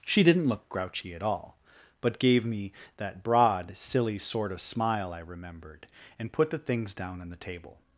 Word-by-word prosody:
She 210 - +6
didn't 170 -3 +7
look 110 -4 -1
grouchy 95 -1 -6
at 85 - -12
all, - - -3 0.4
but 120 -2 -1
gave 125 -2 +5
me 105 -4 -5 0.3
that 95 -3 -8
broad, 115 -5 +4
silly 115 -4 0
sort 105 0 -2
of 90 -1 -6
smile 110 -4 -1
I 85 - -10
remembered 85 -2 -15 0.3
and 115 0 -8
put 155 0 +1
the 160 - -3
things 120 -8 -3
down 90 -2 -9
on 85 - -13
the 85 - -14
table! 85 -1 -13
100 Hz, 190 wpm, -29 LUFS, 90-120 Hz, 0.4 s, didn't